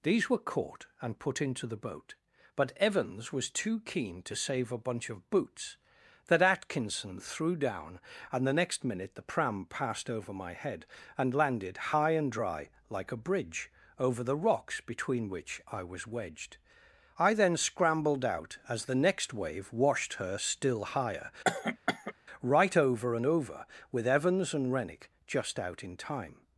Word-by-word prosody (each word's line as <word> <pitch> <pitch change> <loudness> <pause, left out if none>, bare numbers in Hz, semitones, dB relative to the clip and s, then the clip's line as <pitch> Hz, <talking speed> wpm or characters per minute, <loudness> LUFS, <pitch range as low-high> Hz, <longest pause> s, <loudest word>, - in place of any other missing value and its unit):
These 215 - +4
were 245 - +5
caught - - -5
and - - -6
put - - -2
into 130 -3 -2
the 115 -2 -7
boat, - - -11 0.4
but 140 -2 +1
Evans 195 - +1
was 130 -3 -2
too 220 +1 0
keen 90 - -5
to - - -8
save 125 -3 0
a 125 - -2
bunch 120 +1 -4
of 95 -5 -14
boots - - -1 0.5
that 170 0 +6
Atkinson 120 - +3
threw 165 +3 -1
down, 90 - -3 0.3
and 130 0 +1
the 135 - +3
next 170 +3 +2
minute 95 -7 -4
the - - -14
pram 95 -3 -1
passed - - -4
over 110 -3 -5
my 95 -2 -8
head - - -7 0.3
and 130 0 +2
landed 120 -11 +1
high 155 +1 +5
and 150 -5 +2
dry, 115 +1 -3 0.2
like - - -6
a 125 - -4
bridge, 130 - -2 0.3
over 125 -1 +1
the 135 +3 +1
rocks 230 - +2
between 125 - -3
which 95 - -7
I 90 - -6
was 90 +5 -10
wedged. 110 -9 -8 0.6
I 205 - +7
then 190 -7 +5
scrambled 155 -6 +3
out - - -2
as 115 -2 -2
the 130 - -1
next 185 0 +3
wave 100 0 -6
washed 135 +4 +3
her - - -4
still - - +1
higher, - - -2 1.1
right 150 +9 +6
over 125 -3 +4
and 115 +2 0
over, 155 -4 +1 0.2
with 120 -2 -2
Evans 175 +7 +4
and 135 -4 +1
Rennick 105 - -3 0.2
just - - -2
out 90 -1 -5
in 90 -2 -11
time. - - -8
130 Hz, 165 wpm, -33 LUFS, 110-155 Hz, 1.1 s, I